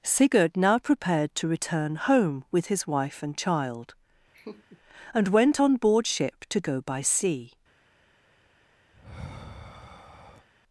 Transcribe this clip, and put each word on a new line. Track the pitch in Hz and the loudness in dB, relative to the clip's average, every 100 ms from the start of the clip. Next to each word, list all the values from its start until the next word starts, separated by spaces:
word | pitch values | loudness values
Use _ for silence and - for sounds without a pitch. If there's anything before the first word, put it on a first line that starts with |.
Sigurd | - - 262 220 165 185 | -2 2 4 4 2 2
now | 190 233 | 2 2
prepared | - 285 185 165 151 - | 2 0 2 0 0 -4
to | 160 | -4
return | 165 - 165 151 156 | -4 -2 -4 -4 -4
home | - 269 180 139 - | 2 2 2 -2 -2
with | 175 - | -2 0
his | 196 - | -4 -2
wife | 143 139 - | -2 -2 -6
and | 147 143 | -8 -6
child, | - 165 131 117 117 - _ _ _ _ - - _ - _ - - | -2 -2 -2 -8 -14 -20 _ _ _ _ -20 -20 _ -20 _ -20 -4
and | 233 196 | -2 2
went | 214 262 294 | 4 4 4
on | 277 262 | 4 4
board | 214 220 226 | 4 2 0
ship | - 139 _ - | -4 -4 _ -6
to | 208 | -4
go | 175 131 | -2 -4
by | 135 131 | -4 -6
sea. | 139 - 190 139 120 _ _ _ _ _ _ _ _ _ _ _ _ _ _ _ - - - - - - - - - - - - - - _ _ _ | -2 -2 -2 -4 -10 _ _ _ _ _ _ _ _ _ _ _ _ _ _ _ -20 -16 -16 -14 -18 -18 -20 -20 -20 -20 -20 -20 -20 -20 _ _ _